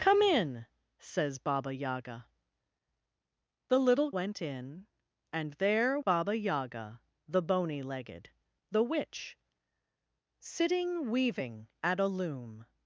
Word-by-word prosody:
"Come 400 +1 +7
in," 170 - +3 0.3
says 140 -3 -2
Baba 135 0 -2
Yaga. 130 -3 -6 1.4
The 255 - +5
little 265 +3 +5
went 190 +3 -3
in, 145 +5 -8 0.4
and 155 -2 -4
there 220 - +3
Baba 195 -3 +2
Yaga, 125 - -3 0.3
the 185 +3 +2
bony 165 -5 0
legged, 130 -10 -9 0.4
the 215 +1 +4
witch, 300 +6 -4 1.0
sitting 345 -5 0
weaving 130 - -1
at 180 +3 +2
a 195 - +4
loom. 130 - -5
175 Hz, 105 wpm, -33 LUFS, -, 1.4 s, Come